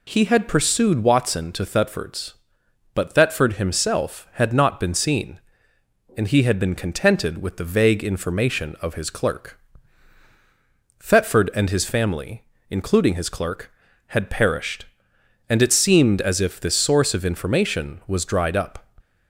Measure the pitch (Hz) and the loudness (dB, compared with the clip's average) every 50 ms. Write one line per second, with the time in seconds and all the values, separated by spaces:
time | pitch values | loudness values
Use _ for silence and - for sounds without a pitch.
0 | _ - - 214 220 185 240 233 208 - - 151 - - - - 233 214 170 120 | _ -2 0 0 2 4 2 2 2 2 0 0 2 2 2 2 2 2 2 4
1 | 107 120 120 127 - - - 85 80 82 90 - 98 - - 110 110 - - - | 4 4 4 4 2 -2 -6 -6 -6 -8 -6 -6 -6 -2 0 0 0 0 -4 -12
2 | - - - - - - - _ _ _ _ _ _ _ _ _ _ _ _ - | -12 -10 -12 -12 -12 -12 -16 _ _ _ _ _ _ _ _ _ _ _ _ -4
3 | 92 - - 147 160 156 - - 139 117 104 - 104 92 87 - - 214 226 - | -4 0 4 4 4 4 4 0 0 0 2 -2 -2 -2 -2 -2 -2 0 0 -2
4 | 76 - - - - _ _ - 120 110 117 135 143 131 - - - 90 90 - | -2 -4 -8 -16 -20 _ _ -2 -2 0 2 2 0 0 0 -2 -4 -4 -2 -2
5 | - 151 147 113 - - - - _ _ _ _ _ _ _ _ _ _ _ _ | -2 -2 -2 -2 -4 -6 -14 -20 _ _ _ _ _ _ _ _ _ _ _ _
6 | _ _ - - 107 98 139 143 123 123 110 92 98 92 90 - - 90 82 - | _ _ -6 -6 -2 2 2 2 4 4 0 0 0 -2 -2 -4 -6 -8 -6 0
7 | - 196 202 - - 82 82 85 92 92 - - 87 85 90 110 110 110 110 101 | 2 2 2 2 -2 -6 -6 -6 -8 -10 -8 -8 -10 -2 0 2 4 4 2 2
8 | - 104 98 90 - 90 87 98 120 131 - - 80 76 80 - - 85 - 82 | -2 -4 -4 -4 -4 -4 -2 -2 -2 -2 -2 -4 -8 -10 -10 -8 -8 -8 -8 -8
9 | 78 - - - - 107 78 - - - - _ _ _ _ - _ _ _ _ | -10 -10 -8 -4 -4 -4 -4 -6 -14 -20 -20 _ _ _ _ -20 _ _ _ _
10 | _ _ _ _ _ _ _ _ _ _ _ _ _ _ _ _ _ _ _ _ | _ _ _ _ _ _ _ _ _ _ _ _ _ _ _ _ _ _ _ _
11 | - - 202 226 220 - - 113 98 85 - 107 101 90 101 92 - - - 117 | 0 4 4 4 4 4 2 2 2 2 0 0 0 0 0 -2 -2 -2 -2 -2
12 | 113 107 87 73 65 - 107 - _ _ _ _ _ _ - 95 - - - 220 | 0 0 -2 -4 -8 -10 -14 -16 _ _ _ _ _ _ -6 -6 0 2 2 4
13 | 196 110 85 90 85 - - - 82 82 85 - - - _ _ _ _ _ _ | 4 4 0 0 -4 -8 -6 -6 -6 -6 -6 -8 -14 -20 _ _ _ _ _ _
14 | _ _ - 117 98 - - - 117 92 78 73 - - - - - - _ _ | _ _ -4 -4 -4 -4 0 2 2 2 2 -2 -6 -10 -10 -12 -16 -20 _ _
15 | _ _ _ _ _ _ _ _ _ _ 117 113 123 123 - - - 196 190 170 | _ _ _ _ _ _ _ _ _ _ 4 4 4 4 4 2 4 6 6 6
16 | 139 113 101 92 101 98 90 90 95 87 - - - 85 - - - - 143 147 | 6 6 4 2 0 -2 0 0 -2 -2 -4 -4 -4 -2 -2 0 0 2 2 2
17 | 139 - - 92 90 90 85 - - 87 117 175 208 - - 85 76 71 69 - | 2 2 -2 -2 -2 -2 -4 -4 -4 -2 0 0 0 -2 -4 -6 -6 -8 -12 -16
18 | _ - 95 90 - - 101 92 85 82 85 98 90 - - - _ _ _ - | _ -4 -4 -4 -2 -2 -2 0 0 0 0 -2 -4 -4 -10 -20 _ _ _ -20
19 | _ _ _ _ _ | _ _ _ _ _